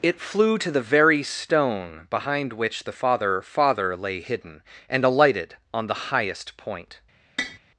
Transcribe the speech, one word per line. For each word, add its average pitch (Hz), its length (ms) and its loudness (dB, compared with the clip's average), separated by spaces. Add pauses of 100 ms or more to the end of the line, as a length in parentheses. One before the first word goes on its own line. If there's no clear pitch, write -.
It 170 160 0
flew 220 380 2
to 175 140 -4
the 143 100 2
very 147 400 4
stone 101 880 -2
behind 139 440 -4
which 110 320 -4
the 107 60 -6
father 104 520 0
father 107 520 0
lay 95 240 -6
hidden, 85 440 -8 (260)
and 131 160 0
alighted 127 520 2 (180)
on 113 100 -2
the - 240 -6
highest 107 480 -4
point. - 440 -12 (760)